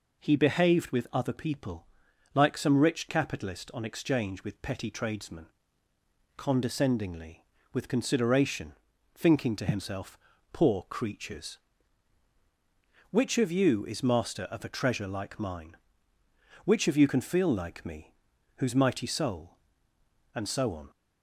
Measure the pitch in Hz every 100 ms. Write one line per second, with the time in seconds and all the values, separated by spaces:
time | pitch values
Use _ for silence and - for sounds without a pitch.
0 | _ _ - 147 147 - 175 175 - 123
1 | - 135 123 - 160 143 104 82 _ _
2 | _ _ _ 139 147 - 156 139 160 -
3 | - 165 139 - 98 87 - 127 110 -
4 | - 131 101 95 104 - - - 113 -
5 | 113 107 - 82 80 _ _ _ _ _
6 | _ _ _ - - 131 117 - 135 120
7 | 98 82 82 82 _ _ _ 131 - 123
8 | - 139 117 131 139 - 78 - _ _
9 | _ - 175 147 123 104 101 101 - 95
10 | 95 - _ _ _ - 151 98 - -
11 | 110 101 - 80 - - _ _ _ _
12 | _ _ _ _ _ _ _ _ _ _
13 | _ 190 262 - 196 175 190 107 104 113
14 | 127 120 110 - 90 - - - 135 110
15 | 98 98 101 - 101 87 80 - _ _
16 | _ _ _ _ _ - - 233 - 147
17 | 143 131 - 175 185 104 85 - 85 78
18 | - _ _ _ _ - 131 127 131 -
19 | 120 - 147 87 85 _ _ _ _ _
20 | _ _ _ 123 104 - 127 80 71 _
21 | _ _